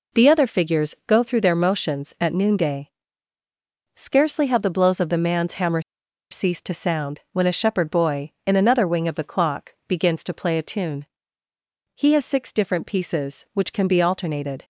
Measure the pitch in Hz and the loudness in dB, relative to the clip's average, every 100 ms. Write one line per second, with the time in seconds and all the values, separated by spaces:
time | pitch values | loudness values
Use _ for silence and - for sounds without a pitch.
0 | _ - 254 311 254 - 160 160 151 - | _ 4 6 6 2 0 0 0 -2 -6
1 | - 220 240 233 185 170 175 202 - 143 | 2 2 2 2 2 2 0 0 -4 -4
2 | 139 - 170 175 208 202 156 139 143 _ | -8 -4 -2 0 0 0 -2 -4 -12 _
3 | _ _ _ _ _ _ _ _ _ - | _ _ _ _ _ _ _ _ _ -16
4 | - 269 302 - 277 247 196 175 185 185 | 0 2 2 0 0 0 0 2 2 2
5 | 165 170 170 175 170 - 175 165 - _ | 0 0 0 0 -2 -2 -2 -2 -6 _
6 | _ _ _ - 185 175 - 170 180 160 | _ _ _ -4 -2 -2 -6 -4 -2 -4
7 | 143 147 _ 185 180 175 220 202 156 175 | -4 -10 _ -2 0 2 0 0 0 0
8 | 165 143 143 _ - 196 208 254 180 165 | 0 -2 -8 _ 0 2 4 2 2 0
9 | 165 160 147 - 165 139 - _ _ 175 | -2 -4 -6 -2 -2 -2 -12 _ _ 0
10 | 180 165 - 170 175 160 156 208 175 143 | 0 0 -6 -6 -2 -2 -2 -6 -4 -6
11 | 143 _ _ _ _ _ _ _ _ _ | -12 _ _ _ _ _ _ _ _ _
12 | 285 302 - 269 - - 196 175 - 190 | 2 2 0 -4 -2 -4 -2 -4 -2 -4
13 | 180 156 139 - - 202 185 - 190 180 | -2 -4 -4 -10 -8 -4 -4 -2 0 2
14 | 175 185 170 147 139 135 | 2 -2 -4 -4 -6 -8